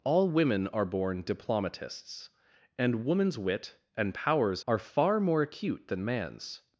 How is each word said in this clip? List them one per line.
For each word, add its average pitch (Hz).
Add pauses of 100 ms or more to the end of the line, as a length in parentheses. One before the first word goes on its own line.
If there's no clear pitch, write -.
All 180
women 131
are 104
born 95
diplomatists, - (460)
and 120
woman's 180
wit 95 (200)
and 101
powers 120
are 113
far 180
more 165
acute 147
than 95
man's. 95 (180)